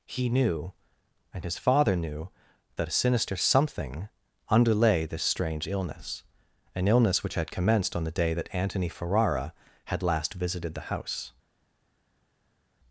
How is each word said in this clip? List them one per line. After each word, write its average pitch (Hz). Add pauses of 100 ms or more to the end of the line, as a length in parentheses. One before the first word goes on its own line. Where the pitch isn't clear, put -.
He 123
knew, 95 (600)
and 80
his -
father 131
knew, 80 (480)
that 82
a 76
sinister 123
something 87 (400)
underlay 107
this 80
strange 80
illness - (520)
an 92
illness 110
which -
had 82
commenced 95
on 82
the 82
day 82
that 82
Antony 92
Ferrara 85 (320)
had -
last 82
visited 87
the -
house. - (1600)